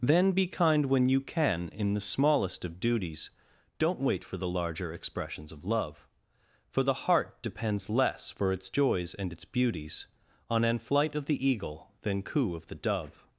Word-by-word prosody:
Then 175 +9 +6
be 190 0 +3
kind 155 -5 +3
when 130 -1 +4
you 135 +1 +4
can 110 - 0
in 100 +1 -1
the 105 - 0
smallest 105 -1 +2
of 85 0 -8
duties, 95 -9 0 0.5
Don't - - +1
wait - - +1
for - - -7
the 90 - -3
larger 85 -1 -2
expressions 75 -2 -6
of 75 -2 -14
Love; 95 -7 -2 0.6
For - - +2
the - - 0
heart - - +2
depends 105 -3 -2
less 125 +5 +1
for 95 -1 0
its 95 0 -3
joys 95 -11 +2
and 95 -3 -4
its 85 - -10
beauties 115 -12 -1 0.4
On 115 0 +3
an 115 0 +3
flight 145 +5 +2
of 150 -1 -3
the 140 -3 +1
Eagle 100 - -2
than 100 -2 -1
coo 110 - 0
of 80 - -11
the - - -9
Dove. - - -3
110 Hz, 185 wpm, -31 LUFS, 90-135 Hz, 0.6 s, Then